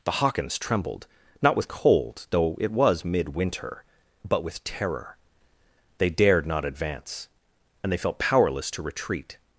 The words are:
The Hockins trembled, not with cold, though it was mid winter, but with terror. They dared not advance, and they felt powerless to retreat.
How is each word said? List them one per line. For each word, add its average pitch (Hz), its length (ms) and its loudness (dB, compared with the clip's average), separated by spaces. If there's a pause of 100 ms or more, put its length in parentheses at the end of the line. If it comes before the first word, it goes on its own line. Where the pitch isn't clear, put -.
The - 100 -2
Hockins - 440 -2
trembled, - 500 -4 (340)
not 143 140 4
with - 140 -2
cold, - 640 2
though 82 280 2
it 107 140 -2
was 110 320 2
mid 85 320 0
winter, 85 480 -4 (440)
but 82 160 0
with - 200 -8
terror. - 540 -6 (800)
They 90 120 4
dared 87 360 4
not 78 180 -2
advance, 71 640 -8 (560)
and 98 80 0
they 90 60 0
felt 87 200 -2
powerless 80 540 2
to - 100 -8
retreat. - 560 -8 (200)